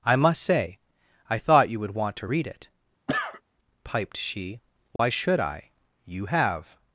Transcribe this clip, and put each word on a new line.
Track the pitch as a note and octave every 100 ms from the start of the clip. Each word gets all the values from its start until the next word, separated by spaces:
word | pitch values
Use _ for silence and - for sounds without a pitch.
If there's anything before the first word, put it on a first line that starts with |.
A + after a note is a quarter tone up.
I | A#2+
must | B2+ D#3 E3+
say | - D#3+ F2 - _ _ _ _ _
I |
thought | A2+ - C#3+ G#2
you | A2
would | G#2
want | G#2 G#2 -
to |
read | G2 D#3 D3
it?' | - - _ _ _ - - - - _ _ _ _
piped | - B2 G2 -
she. | - G2+ F#2 A2+ _ _ _
'Why | - A#2+
should | - - F3+
I? | D#2 C#2 - _ _ _ -
You | F2+ G2
have.' | D#3+ A#2 E2 D#2+ _ _